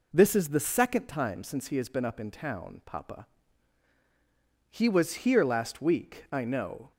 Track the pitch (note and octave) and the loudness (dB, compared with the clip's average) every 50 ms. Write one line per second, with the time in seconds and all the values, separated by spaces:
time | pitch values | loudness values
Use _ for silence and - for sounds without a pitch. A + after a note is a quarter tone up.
0 | _ _ - D#3 G#3 G#3 - G#3 F3 C#3+ D3 D3 - - - - B3 B3 - B3 | _ _ 6 6 6 8 6 0 0 2 0 -2 0 0 2 2 2 2 0 -4
1 | - - - D#3 C3+ A2 F2+ - G2+ - - C#3 - - D3+ C3+ A#2+ - - C3 | -4 -4 -4 -4 -2 -2 -4 -6 -8 -6 -6 -6 -6 -4 -4 -4 -4 -2 -4 -2
2 | B2 A#2 - - A2 G#2 - - - D3 A#2 F2 F#2+ F#2+ F#2 F#2 _ - - - | -2 -2 -4 -6 -10 -10 -10 -8 -8 -8 -8 -8 -10 -12 -16 -18 _ -12 -12 -10
3 | - - - - - _ _ _ _ _ _ _ _ _ _ _ _ _ _ _ | -10 -10 -16 -16 -16 _ _ _ _ _ _ _ _ _ _ _ _ _ _ _
4 | _ _ _ _ _ _ _ _ _ _ _ _ _ _ - - A3 A#3+ F#3+ F3 | _ _ _ _ _ _ _ _ _ _ _ _ _ _ -2 0 2 4 4 4
5 | D#3+ - - - - A#3+ C4 A3+ E3 B2+ A#2 A2+ A#2 - - - C3 E3 F3 A2 | 2 2 -2 -2 2 4 6 6 6 4 2 0 -2 -4 -8 -2 0 2 2 2
6 | - - - - - _ - C#3 A#2+ A2+ C3+ B2+ G2+ F2 - - A2+ - _ | -2 -10 -18 -20 -12 _ -6 -4 -4 -2 -2 -4 -4 -4 -8 -12 -14 -18 _